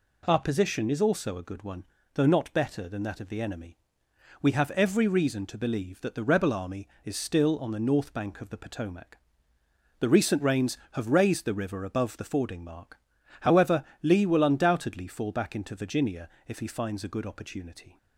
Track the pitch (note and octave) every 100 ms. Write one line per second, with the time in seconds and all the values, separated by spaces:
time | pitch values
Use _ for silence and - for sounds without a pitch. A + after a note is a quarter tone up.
0 | _ _ - D#3+ - C#3+ G3 - A2 D3
1 | G#3+ G3+ - F2+ E2+ F#2 G2 F2+ - _
2 | _ - C#3 E3+ - E3 C#3 - F2+ G2+
3 | G#2+ G2 G2 G#2+ A2 F2 E2+ _ _ _
4 | _ _ - - C#3+ C3 C#3+ - G3 G3+
5 | A3 F#3 D3 G#2+ G2 G#2+ A#2+ A2+ F#2 F#2
6 | A#2+ - A2 F3 E3 G#2 F#2 G2 - _
7 | - - - E3 D3+ D#3 B2 G#2+ A#2 C#3+
8 | C#3 A#2+ G#2 - G#2 G#2+ - - G#2+ F2
9 | - - _ _ _ _ _ _ _ _
10 | A#2+ F3+ - D3+ C#3 C3 B2+ - - -
11 | A2 D#3+ G3 E3+ - G2+ G2 G2 F#2+ B2+
12 | A#2+ - - D3 A#2 F2+ E2+ E2 - -
13 | _ _ _ - - F3 F3+ D#3+ - _
14 | D3 G3 G3 E3 D3+ C#3 F3 F3 - F#2
15 | F2+ - G#2+ A#2+ - A2 F#2+ G2+ G#2 D3+
16 | B2 E2+ E2 _ - A#2 A2 - A2+ G2+
17 | G2 A2 G2+ - - G2 F2 - - _
18 | _